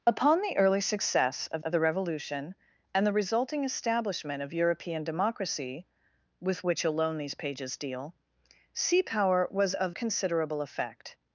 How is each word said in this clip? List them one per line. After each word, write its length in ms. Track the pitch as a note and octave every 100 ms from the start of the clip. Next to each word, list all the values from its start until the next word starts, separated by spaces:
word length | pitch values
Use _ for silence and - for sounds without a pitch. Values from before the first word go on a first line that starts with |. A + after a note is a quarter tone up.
| -
Upon 340 | A3+ C#4+ E4+
the 160 | G4+ -
early 240 | F#3+ G3
success 640 | - G#3 - D#3+ C3 - -
of 120 | D#3+
of 120 | D#3
the 80 | E3
Revolution 760 | D#3+ E3+ F3+ D#3 - C#3+ D3 - _ _ _
and 140 | F#3+ G#3
the 60 |
resulting 520 | G3+ F#3+ A3+ C4 D4
establishment 800 | C4+ - A#3 A#3 A3 F3 D3 C#3
of 100 | C#3
European 520 | E3 E3+ E3+ F3+ D#3+
democracy, 800 | D#3 D#3+ G#3 A3+ F#3+ - B2+ C3 - _ _ _ _ _
with 240 | F3+ F3+
which 200 | F3+ E3
alone 340 | E3 D#3 D#3+ D#3
these 180 | D3 -
pages 400 | C#3+ C3+ B2+ -
deal, 400 | C#3 B2+ D3 _ _ _ _ _ _
sea 300 | - - F4+
power 420 | F4+ A3 G3 F3+ F3+
was 240 | F#3+ G3 F#3+
of 200 | F#3
considerable 680 | E3+ A#3 - F3+ E3+ D#3 D3+
effect. 540 | C#3+ - A#2+ A#2 - - _